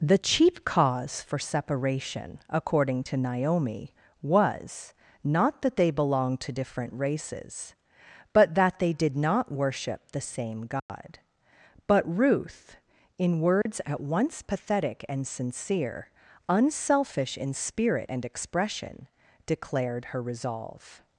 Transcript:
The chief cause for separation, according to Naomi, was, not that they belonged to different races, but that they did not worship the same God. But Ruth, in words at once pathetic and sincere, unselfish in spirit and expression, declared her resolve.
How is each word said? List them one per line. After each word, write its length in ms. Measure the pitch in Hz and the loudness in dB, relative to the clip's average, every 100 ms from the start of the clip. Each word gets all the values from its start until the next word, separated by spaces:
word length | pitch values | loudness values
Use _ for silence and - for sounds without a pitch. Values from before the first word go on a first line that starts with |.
The 140 | 147 190 | 4 4
chief 480 | - - 339 359 | 4 4 4 4
cause 580 | - - 139 123 - - | 0 4 4 2 -6 -10
for 140 | - 143 | -6 -6
separation, 1000 | - 151 - 139 135 135 - 107 - - - | -2 -4 -2 -2 0 -2 -4 -10 -10 -14 -4
according 540 | 160 - 156 135 127 | -4 2 2 2 0
to 160 | - 135 | -2 0
Naomi, 760 | 127 123 139 175 131 107 - _ _ _ | 0 0 2 2 0 -4 -12 _ _ _
was, 720 | 143 190 170 - - - - _ _ _ 143 | 4 4 4 0 -10 -14 -16 _ _ _ 0
not 340 | 160 240 - | 2 2 2
that 160 | 262 - | -2 4
they 140 | 175 | 2
belonged 500 | 147 143 135 127 131 | 4 2 2 0 -2
to 140 | - | -4
different 420 | 127 127 - 120 | -6 -6 -6 -6
races, 800 | 120 139 151 - - - - - _ _ _ - - - | -4 -2 -2 -6 -12 -12 -16 -16 _ _ _ -20 -20 2
but 220 | 214 185 | 6 6
that 240 | 165 185 - | 6 2 4
they 160 | 175 | 0
did 240 | 156 156 135 | 2 0 2
not 340 | 156 214 - | 2 0 -2
worship 500 | 139 139 131 - 107 _ | -2 -2 -2 -6 -8 _
the 100 | 139 | -8
same 460 | - - 117 110 117 | -8 -6 -6 -6 -6
God. 500 | 135 - - - - _ _ _ _ - - - | -8 -8 -16 -16 -20 _ _ _ _ -20 -16 4
But 160 | 202 | 4
Ruth, 720 | - 175 269 185 - - - - _ _ _ - | 4 2 4 4 0 -14 -20 -20 _ _ _ -2
in 240 | 180 165 | 0 2
words 400 | 170 190 214 - - | 2 2 0 -4 -6
at 120 | 143 | -6
once 440 | 143 165 294 - | -2 0 0 -2
pathetic 600 | - 196 - 208 151 - - | -6 -6 -2 0 0 -6 -6
and 160 | 139 | -6
sincere, 880 | 135 - 123 - - 190 127 - - _ - - - | -6 -4 -6 -6 -4 -2 -2 -6 -14 _ -20 -14 0
unselfish 880 | 185 269 - - 277 277 - 131 | 2 2 0 2 2 2 -2 -4
in 200 | - 139 | -4 -6
spirit 560 | 135 - - 233 139 - | -4 -6 -2 0 0 -2
and 140 | 127 | -6
expression, 840 | 120 - - 170 208 - - - - _ _ _ - | -6 -10 -4 -2 -2 -4 -10 -14 -20 _ _ _ -4
declared 600 | 156 - 139 123 120 120 | -4 -2 -2 0 -4 -6
her 140 | 127 | -6
resolve. 840 | 120 117 131 113 110 - - - _ | -4 -6 -6 -6 -8 -14 -20 -20 _